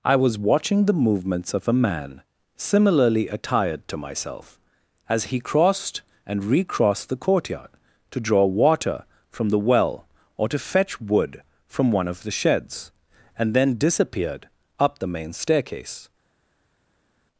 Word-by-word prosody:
I 135 - +4
was 130 -4 +3
watching 155 - +2
the 210 - +4
movements 95 - 0
of - - -3
a 115 - +3
man, 80 - -1 0.3
similarly 140 - +3
attired - - -2
to - - -7
myself, 70 -2 -9 0.5
as 115 -1 0
he 130 - -3
crossed 185 +10 +1 0.2
and 100 -1 -4
recrossed 110 - +1
the 130 - -2
courtyard 190 +6 -1 0.4
to 130 - -4
draw 110 -4 +4
water 130 +12 +2 0.3
from 110 -3 -3
the 105 0 +2
well 120 +4 +2 0.3
or 110 - 0
to 145 - -2
fetch 190 -3 -1
wood 105 -1 0 0.3
from 130 -3 +1
one 95 -3 +1
of 90 0 -8
the - - -7
sheds, - - -1 0.5
and 110 -1 0
then 130 -1 +3
disappeared 155 +8 -1 0.3
up - - +1
the 95 - -4
main 80 -2 -7
staircase. 155 - -3
115 Hz, 140 wpm, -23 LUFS, 100-145 Hz, 0.5 s, I